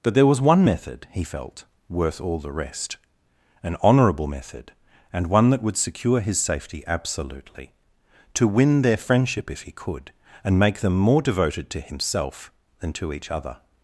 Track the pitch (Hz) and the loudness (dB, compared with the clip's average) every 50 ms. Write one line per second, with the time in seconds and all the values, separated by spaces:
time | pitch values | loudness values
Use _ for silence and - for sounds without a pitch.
0 | - 120 104 131 139 139 143 123 135 147 165 185 185 120 87 76 - - 60 - | -2 2 4 4 6 6 4 4 4 4 4 6 4 4 2 0 -4 -12 -14 -14
1 | - _ - 95 85 - - 71 62 - _ - - _ _ _ _ _ 85 87 | -18 _ -8 -8 -8 -8 -8 -10 -12 -12 _ -20 -20 _ _ _ _ _ -2 -2
2 | 85 80 - - - 90 82 82 71 73 71 78 71 69 - - - - - _ | -2 -2 -2 -4 -6 -6 -6 -6 -6 -8 -6 -6 -8 -8 -10 -12 -12 -12 -12 _
3 | _ _ _ _ _ _ _ _ _ _ _ _ - 87 90 - - 101 123 139 | _ _ _ _ _ _ _ _ _ _ _ _ -8 -8 -4 2 4 6 6 8
4 | 127 101 78 71 76 73 71 67 - - - 60 - - _ _ _ _ _ _ | 6 4 2 0 -4 -6 -6 -10 -12 -14 -16 -16 -16 -18 _ _ _ _ _ _
5 | _ _ - 90 87 82 95 107 113 123 135 - 107 110 98 - - - 80 - | _ _ -6 -4 -2 2 4 4 6 4 2 2 0 -4 -4 -4 -6 -6 -8 -4
6 | - 120 127 123 95 107 95 - - - 82 76 - - - 76 - - 85 82 | 0 0 0 0 0 -2 -4 -2 -2 -2 -4 -4 -6 -10 -14 -14 -6 -6 -6 -4
7 | - - - - 76 67 67 69 - - _ - 65 _ _ _ _ _ _ _ | -4 -8 -8 -8 -8 -10 -10 -16 -18 -18 _ -18 -20 _ _ _ _ _ _ _
8 | _ _ _ _ _ _ _ - 123 107 101 117 135 147 147 143 131 123 110 104 | _ _ _ _ _ _ _ 2 2 4 4 4 4 4 4 4 4 2 0 0
9 | - - 127 123 127 123 - 107 - - 76 - - - - - - - 82 69 | 2 2 2 2 2 0 -4 -8 -8 -10 -12 -12 -14 -18 -20 -12 -10 -10 -10 -10
10 | 69 - _ _ _ _ - - - 98 95 92 101 104 101 - - 98 90 95 | -12 -18 _ _ _ _ -20 -8 -2 2 4 4 4 4 2 0 0 0 2 4
11 | 98 110 135 156 139 143 101 92 87 76 - 87 71 _ - 80 76 - 73 67 | 4 4 4 4 2 0 0 0 0 0 -2 -6 -12 _ -10 -12 -10 -10 -10 -8
12 | - - - 92 73 67 - - - - _ _ _ _ _ _ - 82 78 - | -6 -4 -4 -4 -4 -6 -8 -14 -20 -20 _ _ _ _ _ _ -8 -6 -6 -6
13 | - 80 73 73 - - 80 78 69 67 65 - _ _ _ _ | -6 -6 -8 -8 -8 -8 -8 -8 -6 -10 -14 -14 _ _ _ _